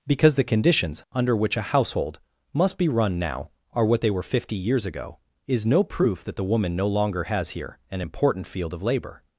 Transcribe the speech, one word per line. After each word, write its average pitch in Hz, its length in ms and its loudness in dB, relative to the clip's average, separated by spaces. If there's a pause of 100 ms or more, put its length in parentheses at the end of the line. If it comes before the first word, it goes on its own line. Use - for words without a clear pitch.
Because 143 280 6
the 135 80 2
conditions 110 600 2 (100)
under 123 220 2
which 107 220 0
a 113 40 -4
household 95 580 -2 (340)
must 175 240 0
be 175 120 2
run 107 300 0
now 69 320 -4 (220)
are 117 120 2
what 113 160 2
they 110 100 2
were 92 120 -2
fifty - 320 -2
years 104 300 0
ago 71 340 -8 (280)
is 117 180 0
no 143 180 4
proof 120 400 0
that - 120 -8
the 98 80 -4
woman 95 320 0
no 95 120 0
longer 101 380 0
has 95 260 -2
here - 280 -10 (100)
an 92 120 -6
important 92 480 -2
field 85 260 -4
of 82 80 -8
labor. 120 420 -4 (140)